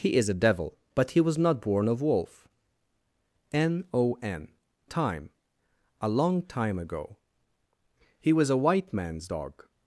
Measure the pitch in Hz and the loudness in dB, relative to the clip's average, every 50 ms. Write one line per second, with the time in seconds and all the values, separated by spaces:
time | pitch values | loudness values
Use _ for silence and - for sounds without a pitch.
0 | - 196 - 127 107 101 98 90 110 113 98 87 80 78 - _ _ _ _ - | 0 2 2 2 2 2 0 2 4 2 2 2 -2 -8 -8 _ _ _ _ -2
1 | 131 - - 170 160 165 156 156 165 170 156 117 - 107 101 101 107 113 120 120 | -2 2 2 2 2 2 2 2 2 2 2 0 0 0 0 2 2 2 0 0
2 | 143 151 127 92 82 - - - _ _ _ _ _ _ _ _ _ _ _ _ | 0 2 2 0 0 -4 -12 -20 _ _ _ _ _ _ _ _ _ _ _ _
3 | _ _ _ _ _ _ _ _ _ _ - 147 160 165 170 175 180 _ - 123 | _ _ _ _ _ _ _ _ _ _ -2 0 0 0 0 -2 -4 _ 0 2
4 | 123 123 120 - - 104 92 78 78 - _ _ _ _ _ _ _ _ - 165 | 2 2 0 -2 -4 -6 -6 -6 -10 -14 _ _ _ _ _ _ _ _ -4 -2
5 | 156 117 87 76 73 - _ _ _ _ _ _ _ _ _ _ _ _ _ _ | -2 -2 -4 -6 -10 -14 _ _ _ _ _ _ _ _ _ _ _ _ _ _
6 | - 110 107 123 151 180 185 180 175 - - 127 113 107 98 90 85 80 82 78 | -4 -2 0 2 2 2 0 -2 -4 -4 -4 -4 -2 -2 -2 -4 -6 -8 -8 -10
7 | 76 - - _ _ _ _ _ _ _ _ _ _ _ _ _ _ _ _ _ | -10 -12 -16 _ _ _ _ _ _ _ _ _ _ _ _ _ _ _ _ _
8 | _ _ _ _ - 156 160 160 151 135 135 131 135 156 185 196 190 - - 101 | _ _ _ _ 0 2 4 4 4 2 2 2 2 2 2 0 -2 -4 -6 -6
9 | 87 85 82 80 85 92 90 78 73 69 - - - _ _ _ _ | -4 -4 -8 -10 -8 -8 -8 -8 -8 -10 -14 -18 -20 _ _ _ _